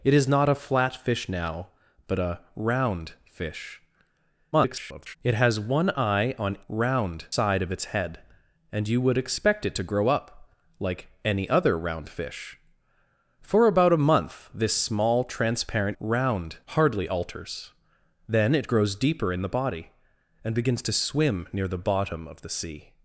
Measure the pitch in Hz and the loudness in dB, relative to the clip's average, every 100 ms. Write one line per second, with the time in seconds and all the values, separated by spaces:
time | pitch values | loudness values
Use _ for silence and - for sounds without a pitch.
0 | 135 143 135 139 143 139 - 131 127 - | 4 4 4 4 4 0 0 0 0 -2
1 | - 117 - 92 85 80 95 _ _ _ | -4 -2 -2 -4 -4 -6 -10 _ _ _
2 | - 95 90 87 - - 110 123 127 90 | -4 -2 -2 -4 -12 -6 -2 0 0 -2
3 | 80 - _ - 82 - - - _ _ | -6 -16 _ -8 -8 -8 -14 -18 _ _
4 | _ _ _ _ _ 156 - - - 73 | _ _ _ _ _ 2 2 -2 -14 -14
5 | - - 127 110 123 107 104 143 185 - | -16 -4 -2 2 2 2 0 0 0 0
6 | 113 101 120 - 101 98 - 110 120 131 | 0 2 0 -2 -4 -4 -6 -2 0 0
7 | 98 82 - - 107 95 90 92 - 104 | -2 -6 -6 -2 2 2 0 -4 -4 -4
8 | 85 85 - - _ _ _ 104 107 120 | -4 -8 -18 -20 _ _ _ -4 0 2
9 | 127 123 127 - 208 208 98 - 87 104 | 2 0 -2 0 0 0 -4 -4 -2 2
10 | 107 143 - - - _ _ _ 95 90 | 2 0 -4 -20 -20 _ _ _ -4 -4
11 | - _ 107 98 95 156 175 85 85 82 | -10 _ -2 -2 0 2 2 0 -2 -6
12 | 78 - 71 - - - _ _ _ _ | -8 -8 -8 -10 -14 -18 _ _ _ _
13 | _ _ _ _ - 202 233 180 180 165 | _ _ _ _ 0 4 6 6 6 6
14 | 143 147 78 - - 101 110 - - 104 | 6 4 2 -14 -18 -4 -2 0 -2 0
15 | 113 120 123 - 113 117 - 110 101 - | 2 2 -2 -2 -2 -2 -4 -2 -2 -4
16 | 107 117 131 104 82 - - - 156 104 | -2 0 0 -2 -6 -12 -4 2 2 2
17 | 82 90 87 - - - - _ _ _ | -2 -2 -4 -8 -14 -14 -16 _ _ _
18 | _ _ - 110 107 147 - 113 104 101 | _ _ 0 2 4 2 2 2 2 2
19 | 139 160 95 90 95 127 135 85 - _ | 0 0 -2 -2 -2 -2 -2 -4 -12 _
20 | _ _ _ _ 113 113 120 120 - - | _ _ _ _ -4 0 0 -2 -2 -4
21 | - 143 156 95 85 98 95 90 95 98 | -2 0 2 0 -4 -4 -2 -2 0 0
22 | 98 82 80 - - - 85 73 - _ | -2 -6 -10 -14 -10 -8 -8 -12 -16 _